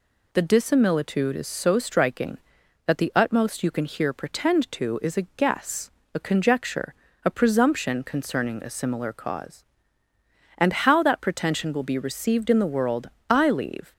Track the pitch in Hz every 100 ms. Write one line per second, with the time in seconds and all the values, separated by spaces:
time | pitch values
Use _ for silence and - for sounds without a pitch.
0 | _ _ _ - 165 220 - 277 208 160
1 | 151 143 135 135 - - 175 208 - -
2 | 127 - - - _ _ _ _ - 160
3 | 170 - 220 226 220 - 170 - 151 -
4 | 147 - 156 - 311 349 247 - 120 113
5 | 160 196 180 - 277 - - - - _
6 | _ - - 196 208 247 - - - -
7 | _ _ - - 233 214 254 294 - 127
8 | 131 143 - 135 120 113 - - 127 120
9 | 120 - - 87 - - _ _ _ _
10 | _ _ _ _ _ - 180 - 269 311
11 | 302 - - - 165 156 160 147 135 131
12 | 135 - - 226 220 226 190 139 123 117
13 | 123 _ _ 247 311 151 85 50 -